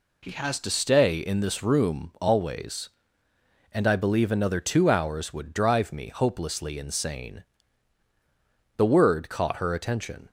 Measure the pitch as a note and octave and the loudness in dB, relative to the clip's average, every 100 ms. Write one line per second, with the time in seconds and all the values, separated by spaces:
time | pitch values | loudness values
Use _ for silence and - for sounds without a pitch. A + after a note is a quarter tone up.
0 | _ _ - - C#3+ C#3 G2 - - C3+ | _ _ -14 -6 -4 -4 -4 -4 4 6
1 | A2+ E2 F2 G2 G2 - G2+ D3 G2 D2 | 6 2 -2 0 0 -2 2 2 2 -2
2 | D#2+ _ G#2 A2 E2 B1 - - - _ | -8 _ 2 2 0 -8 -10 -12 -14 _
3 | _ _ _ _ _ _ _ A2 G#2+ G#2 | _ _ _ _ _ _ _ -2 2 2
4 | G2+ A2 A2 G#2 G2+ F2+ - D#3 F3+ G2+ | 2 2 2 2 0 -2 0 4 4 2
5 | D#2 D#2 - D#2 D2+ D#2+ G#2+ A#2 G2+ D2 | 0 -6 -8 -10 -8 0 2 2 -2 -8
6 | A#1 - B2+ - D#2 - D#2+ D2 C#2+ - | -12 -2 -2 -2 -6 -6 -8 -8 -6 -6
7 | D#2 C2+ B1 - - _ _ _ _ _ | -6 -8 -12 -16 -20 _ _ _ _ _
8 | _ _ _ _ _ _ _ - A2 D#3+ | _ _ _ _ _ _ _ 0 4 6
9 | B2+ D#2+ D#2+ - F2 - F2+ E2+ - A#2+ | 4 2 -4 -4 -2 0 -2 -2 -2 -4
10 | - D#2 - | -6 -14 -18